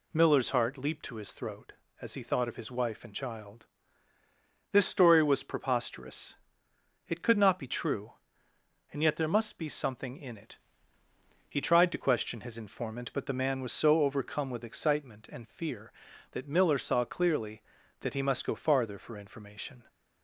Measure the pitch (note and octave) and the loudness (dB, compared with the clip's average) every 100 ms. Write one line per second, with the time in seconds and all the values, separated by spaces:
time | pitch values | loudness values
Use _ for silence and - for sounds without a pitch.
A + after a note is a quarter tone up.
0 | _ D#3 E3 C#3+ A2+ B2+ A#2 C#3 C#3+ D#3+ | _ 4 6 6 4 2 0 -2 -6 -6
1 | - A2+ G#2 - A#2 G#2 - - _ _ | -8 -8 -8 -6 -6 -8 -16 -20 _ _
2 | A#2 C#3 A#2+ C3 B2 - A2 B2 A#2+ G#2+ | -8 -8 -2 -2 -2 -4 -8 -2 -2 -4
3 | A2 G2+ C3 A2+ G#2 A#2 - _ _ _ | -10 -8 -6 -8 -12 -18 -20 _ _ _
4 | _ _ _ _ _ _ _ G3+ G3+ - | _ _ _ _ _ _ _ 2 2 4
5 | F3 E3 D3+ C3+ - B2+ - B2 - - | 8 8 6 2 0 -6 0 -2 -2 -10
6 | B2 - - - _ _ _ _ _ _ | -10 -10 -10 -14 _ _ _ _ _ _
7 | _ E3 - G#3 G3+ F3+ B2+ - E3 A2 | _ -2 2 4 4 2 -4 -2 -2 -2
8 | G2+ - _ _ _ _ _ _ _ D3 | -4 -20 _ _ _ _ _ _ _ 0
9 | D#3 D3+ D#3 G3+ A3 - D#3 - C#3 B2+ | 0 2 0 2 0 -4 -8 -4 -4 -4
10 | C3 C#3+ C#3 A2 - - _ _ _ _ | -10 -8 -10 -12 -14 -20 _ _ _ _
11 | _ _ _ _ _ C#3+ - E3+ F3+ C#3 | _ _ _ _ _ -4 4 6 4 2
12 | - A#2+ - A#2 B2 A2+ G#2+ - A2+ A2+ | 2 2 0 -6 -8 -8 -10 -6 -6 -6
13 | B2 C#3+ C3 B2+ C3+ C3 C3 - D#3 D#3+ | -6 -6 -4 -2 -2 -2 -2 2 4 4
14 | C#3+ C3+ B2 - C3+ B2 A2+ - D#3 D3 | 2 0 -4 -4 -4 -6 -6 -2 0 0
15 | C#3 A2 - D3 A2 - E3 G#2+ G#2+ - | -4 -18 -12 -12 -14 -8 -6 -6 -12 -20
16 | - - _ B2 C#3 D#3 F3+ C#3 - B2 | -20 -20 _ -8 -2 2 4 2 2 0
17 | A#2+ - F3 D3 G#2+ A2 _ _ _ _ | 0 0 0 2 -4 -10 _ _ _ _
18 | B2+ C#3 C#3 B2+ - A2+ - C#3 A2 G2+ | -4 -2 0 0 0 -2 2 2 2 -6
19 | - G#2 G2+ A#2+ G#2 G#2 - B2+ - _ | -10 -12 -12 -14 -14 -10 -12 -12 -20 _
20 | _ _ | _ _